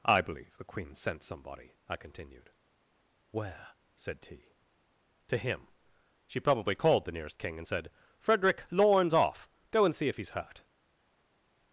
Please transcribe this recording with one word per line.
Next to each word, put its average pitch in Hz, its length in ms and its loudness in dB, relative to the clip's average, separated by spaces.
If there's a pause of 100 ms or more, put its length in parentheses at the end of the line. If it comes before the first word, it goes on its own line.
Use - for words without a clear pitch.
"I 101 160 6
believe 76 360 -10
the - 60 -16
Queen 76 320 -10
sent - 260 -6
somebody," 69 540 -14 (120)
I 92 80 -4
continued. 69 540 -18 (760)
"Where?" 104 460 -10 (220)
said 82 240 -10
T. - 360 -20 (720)
"To 127 100 -2
him. 95 300 -6 (580)
She - 140 -8
probably 120 340 2
called 120 320 4
the 90 60 -6
nearest 80 260 -10
king 82 220 -8
and 85 80 -12
said: 85 260 -6 (260)
'Frederick, 190 520 2
Lorne's 190 440 4
off. 127 360 2 (240)
Go 220 120 4
and 185 80 4
see 151 140 -2
if 120 100 0
he's 98 140 -10
hurt.'" - 320 -10 (1120)